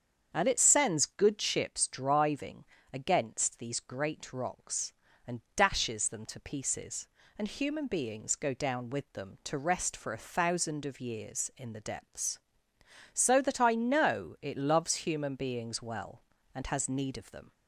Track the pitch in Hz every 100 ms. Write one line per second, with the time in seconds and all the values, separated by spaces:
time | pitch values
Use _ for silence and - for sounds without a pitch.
0 | _ _ _ 151 214 - - 196 175 156
1 | - - 202 208 - 165 110 - - -
2 | 135 147 151 147 - - - - _ 135
3 | 139 175 113 - - - 120 120 - 123
4 | 151 - - 127 113 - - - - _
5 | _ _ - 120 _ - 196 - - 110
6 | - 107 110 - - 143 - - - -
7 | - _ - - 208 - 285 311 277 185
8 | 117 107 - - 143 127 143 123 120 143
9 | - - 95 - - 143 151 180 - -
10 | - 110 - - 170 175 165 151 143 127
11 | 123 110 104 - - - 123 107 107 90
12 | _ - - - _ _ _ _ - -
13 | - - - 262 277 254 240 226 240 285
14 | 247 107 92 - 147 135 139 160 165 -
15 | - 151 143 135 135 120 113 113 113 110
16 | 90 - _ _ _ 131 - 139 - 131
17 | 135 120 - - - _